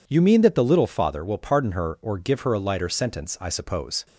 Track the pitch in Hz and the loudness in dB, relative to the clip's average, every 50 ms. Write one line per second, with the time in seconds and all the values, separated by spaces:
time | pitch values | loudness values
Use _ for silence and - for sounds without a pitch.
0 | _ _ 131 160 175 196 220 226 220 214 - - 123 123 165 180 123 - - - | _ _ 2 4 6 6 6 6 6 6 4 4 2 4 4 4 2 0 0 -2
1 | 95 76 71 73 82 98 107 - - - 143 143 139 107 85 90 85 80 80 _ | -2 -2 -2 -4 -4 -4 -6 -6 -2 0 0 0 0 -2 -4 -2 -4 -4 -6 _
2 | - 110 101 92 90 - 139 135 - 131 113 104 98 98 98 92 90 87 - - | -6 -6 -6 -4 -2 -4 -4 -2 0 -2 -2 -2 -2 -2 -2 -2 -4 -4 -4 -4
3 | 127 120 - 80 71 - - - 92 87 - - - - 98 82 67 58 - - | -4 -4 -6 -8 -10 -10 -12 -10 -8 -8 -8 -8 -6 -6 -6 -6 -6 -6 -8 -10
4 | - _ _ | -10 _ _